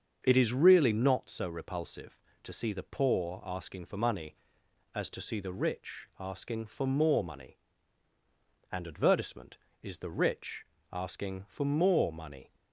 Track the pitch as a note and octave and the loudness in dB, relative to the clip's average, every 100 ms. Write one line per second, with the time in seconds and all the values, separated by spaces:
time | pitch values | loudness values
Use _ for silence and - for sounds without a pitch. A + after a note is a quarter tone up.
0 | _ _ - B2+ A#2 B2 F3 F#3 C3+ G#2+ | _ _ 4 6 4 6 8 8 6 4
1 | C3+ C3 - - F#2 E2+ - F2+ E2 - | 4 2 -2 -6 -4 -4 -4 -6 -6 -10
2 | C#2 _ _ _ - - A2+ F#2+ - - | -12 _ _ _ -8 -2 -2 -2 -6 -2
3 | C3+ G#2 E2+ F2+ G2+ F#2 - F#2 E2+ G#2 | 2 2 0 -6 -6 -6 -6 -10 -8 0
4 | A#2 G2 D#2 _ _ _ _ _ _ G#2+ | 0 0 -8 _ _ _ _ _ _ -6
5 | G2 - - A2 F#2+ F#2+ D#3 - - - | -6 -6 -6 -4 -4 -2 -4 -4 -10 -14
6 | - - F#2+ F#2+ - A2+ A2 - C3+ C#3 | -16 -10 -8 -8 -6 -6 -6 -4 0 2
7 | D#3+ C3 F2+ C#2 C2 - _ _ _ _ | 4 2 0 -8 -14 -20 _ _ _ _
8 | _ _ _ _ _ _ _ F#2 E2 D#2 | _ _ _ _ _ _ _ -6 -6 2
9 | C#3+ E3 - - B1 - _ _ G#2 F2+ | 4 4 0 -10 -16 -20 _ _ -10 -6
10 | F2 F#2+ E3 - - - - _ _ F2+ | -6 0 0 0 -10 -12 -16 _ _ -6
11 | F#2 - G2 F#2+ G2 - C#3+ D3 F#3 E3+ | -6 -6 -6 -6 -10 -4 -2 2 2 4
12 | F#2 D#2+ D#2 C#2 - _ _ | 0 -2 -10 -12 -16 _ _